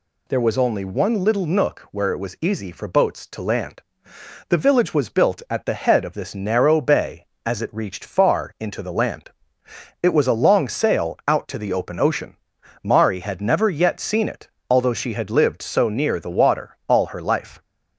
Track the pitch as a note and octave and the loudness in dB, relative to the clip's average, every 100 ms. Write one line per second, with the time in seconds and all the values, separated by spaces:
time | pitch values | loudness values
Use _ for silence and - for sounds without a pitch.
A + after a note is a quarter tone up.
0 | _ _ _ C3 A#2 G#2+ B2+ G#2 F#2+ G2+ | _ _ _ 2 2 2 0 0 -4 -2
1 | F#3+ A3+ F#3+ G3+ E3 G3 G#2+ - - G2+ | 0 2 2 0 0 0 0 -4 -12 -2
2 | G2 F2+ F#2+ - F3 F#3 G2 F2 G2+ D3 | -2 -2 -6 -4 -4 -2 -6 -10 0 2
3 | A#2 - - - F#2+ A#2+ D2 - _ _ | 2 -2 -16 -8 -2 -2 -4 -12 _ _
4 | _ - - - _ D#3+ C4 C4 F#3+ D#3 | _ -20 -20 -20 _ 2 4 4 2 0
5 | B2 - B2 F2+ - A#2 - G#2 - C#3 | 0 0 0 0 -6 -6 -4 -2 2 2
6 | F2+ G#2 F#2 G2 G2 A#2 C#3+ D#3 C3+ C#3 | 0 -8 -8 -6 -2 2 4 2 2 2
7 | D2+ C#2+ _ _ A2+ A2 A2 G#2+ G#2+ - | 0 -8 _ _ -6 -4 -4 -6 -8 -8
8 | - - F#3+ F2+ - _ G#2+ - F2+ F2 | -4 2 2 2 -4 _ -8 -6 -6 -2
9 | A#2+ D#2+ - _ _ _ _ - - _ | -2 -4 -14 _ _ _ _ -20 -20 _
10 | F3+ D#3 B2+ A2+ D3 G3+ C3 - A3 C3+ | 2 2 2 2 4 4 2 -2 0 0
11 | E2 D#2 - D#3 - A2+ G#2 F#2 F2+ F2 | -2 -4 -2 -2 -2 -8 -4 -4 -4 -2
12 | D3 - B1+ _ _ _ - - G2 C#3 | -2 -2 -10 _ _ _ -20 -12 2 4
13 | C#3+ F#2 G#2 F#2 G#2 E3 G#3+ D3 E3+ - | 4 0 -6 -4 -2 0 0 0 0 -2
14 | - A3 G#3+ - - _ _ B2+ B2 A#2 | -4 -2 -2 -6 -20 _ _ 2 2 -2
15 | B2+ G#2+ G2+ A#2+ C3 E2 - - A#2 G#2+ | -6 -6 -2 2 2 -2 -4 0 0 0
16 | D3 F2+ F2+ F2+ C3+ F2+ - _ - A#2+ | -2 -2 -4 2 2 2 -6 _ 0 0
17 | F2+ F#2 E2 A2 - - _ _ _ | 2 -4 -2 -2 -4 -20 _ _ _